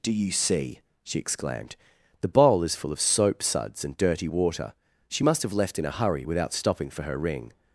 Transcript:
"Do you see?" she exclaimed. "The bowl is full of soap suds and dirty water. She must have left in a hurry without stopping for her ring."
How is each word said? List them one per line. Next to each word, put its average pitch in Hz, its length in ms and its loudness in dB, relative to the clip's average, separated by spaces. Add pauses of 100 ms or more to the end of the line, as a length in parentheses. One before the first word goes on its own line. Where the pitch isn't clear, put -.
"Do 113 80 -2
you 104 200 0
see?" 71 500 -2 (220)
she - 160 -4
exclaimed. - 560 -6 (460)
"The - 60 -2
bowl 117 360 6
is 80 120 -2
full - 160 -6
of 76 80 -6
soap - 440 2
suds - 420 -4
and 69 120 -6
dirty 87 300 2
water. 82 460 -2 (380)
She - 160 -2
must 156 180 2
have 101 100 -4
left 101 240 0
in 80 100 -2
a 71 60 -4
hurry 85 320 -2
without 82 300 -2
stopping 85 380 -2
for 76 140 -10
her 73 120 -6
ring." 69 380 -6 (200)